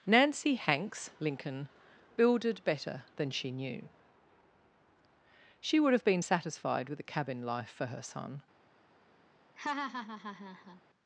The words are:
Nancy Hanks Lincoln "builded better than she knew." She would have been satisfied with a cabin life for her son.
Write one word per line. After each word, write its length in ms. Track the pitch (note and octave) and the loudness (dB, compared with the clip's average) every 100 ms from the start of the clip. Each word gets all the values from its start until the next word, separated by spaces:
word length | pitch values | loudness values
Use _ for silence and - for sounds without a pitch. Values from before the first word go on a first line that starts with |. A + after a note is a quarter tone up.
| - | 6
Nancy 480 | A3+ C#4+ C#4+ D4+ | 6 6 2 0
Hanks 560 | B3 - C#3+ G#3 - - - | 0 2 0 -2 -10 -14 -4
Lincoln 500 | D#3 C#3 D3 C3+ C#3+ - - - _ - | -4 -2 -6 -6 -8 -14 -20 -20 _ 4
"builded 460 | A#3 A#3+ A#3 - | 6 6 2 0
better 400 | - D3+ - - - - | -2 -2 -4 -10 -12 -4
than 120 | C#3+ | -4
she 220 | - C3+ | -2 -6
knew." 360 | C3 C3+ - - _ _ _ _ _ _ _ _ _ _ _ _ _ _ - - _ | -6 -6 -8 -12 _ _ _ _ _ _ _ _ _ _ _ _ _ _ -20 -20 _
She 200 | - D#4 | 2 4
would 140 | D4 | 6
have 100 | B3 | 6
been 200 | - F3+ | 4 2
satisfied 680 | E3+ F3 D#3+ - C#3+ B2+ B2+ | 2 0 0 -4 -2 -2 -2
with 120 | D3 | -8
a 100 | - | -4
cabin 320 | D#3 C3+ B2 | -4 -2 -4
life 260 | A#2+ A#2+ A2+ | -4 -4 -6
for 180 | - B2+ | -6 -6
her 140 | B2+ | -6
son. 400 | - C#3+ C3+ C#3+ _ _ _ _ _ _ _ _ _ _ _ - D4 C#4+ C4+ A#3+ G#3+ G#3+ G#3 F#3 G3 F#3 F#3+ F3+ _ _ | -10 -10 -10 -12 _ _ _ _ _ _ _ _ _ _ _ -8 -4 -4 -4 -6 -10 -10 -12 -12 -16 -18 -20 -20 _ _